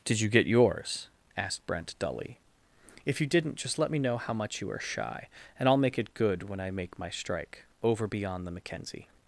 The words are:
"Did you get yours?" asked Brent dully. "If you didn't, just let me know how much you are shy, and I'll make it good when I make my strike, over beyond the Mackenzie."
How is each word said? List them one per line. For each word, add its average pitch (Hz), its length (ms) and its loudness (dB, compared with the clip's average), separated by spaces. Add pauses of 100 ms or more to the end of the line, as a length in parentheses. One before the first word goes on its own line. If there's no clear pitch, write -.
"Did 113 160 0
you 107 100 2
get 104 180 8
yours?" 110 600 4 (300)
asked 98 300 -6
Brent 85 320 -6
dully. 71 380 -6 (680)
"If 147 160 0
you 151 60 0
didn't, 160 280 2
just - 220 -6
let 151 140 2
me 156 80 0
know 123 180 2
how 117 160 -4
much 107 280 -4
you 104 100 -4
are - 80 -4
shy, - 480 -6 (320)
and 131 100 4
I'll 135 80 8
make 135 220 4
it 113 140 -4
good 95 300 2
when 98 160 -6
I 95 120 -4
make 92 260 -6
my 85 120 -8
strike, - 560 -6 (180)
over 113 240 2
beyond 98 420 -4
the 87 40 -6
Mackenzie." - 580 -10 (180)